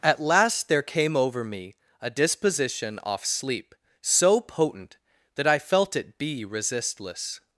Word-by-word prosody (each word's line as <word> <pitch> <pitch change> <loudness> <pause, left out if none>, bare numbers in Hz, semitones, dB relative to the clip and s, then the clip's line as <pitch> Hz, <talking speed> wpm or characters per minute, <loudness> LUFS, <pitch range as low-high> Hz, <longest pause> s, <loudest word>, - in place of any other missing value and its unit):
"At 155 -1 +4
last 195 +9 +4
there 155 -3 +3
came 155 +1 -1
over 130 -2 0
me 100 -3 -11 0.3
a 120 - -5
disposition 140 - 0
off 100 -1 -5
sleep, - - -3 0.3
so 195 +6 +5
potent 155 - -4 0.4
that 140 - -2
I 150 -1 +6
felt 190 +6 +1
it - - -7
be 145 -6 -5
resistless. 110 +3 -5
145 Hz, 145 wpm, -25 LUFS, 115-160 Hz, 0.4 s, I